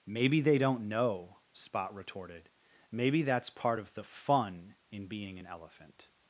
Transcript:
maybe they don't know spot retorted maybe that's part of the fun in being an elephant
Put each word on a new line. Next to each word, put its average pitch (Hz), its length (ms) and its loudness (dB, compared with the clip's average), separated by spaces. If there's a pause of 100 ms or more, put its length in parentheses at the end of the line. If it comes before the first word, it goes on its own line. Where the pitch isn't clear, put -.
maybe 127 360 4
they 147 160 6
don't 131 300 2
know 107 500 -2 (160)
spot 95 400 -6
retorted 90 560 -12 (420)
maybe 131 300 2
that's 131 280 0
part 117 300 -2
of 104 180 -12
the 104 80 -10
fun 101 720 -2 (160)
in 101 160 -10
being 98 320 -8
an 90 80 -14
elephant 82 600 -16 (220)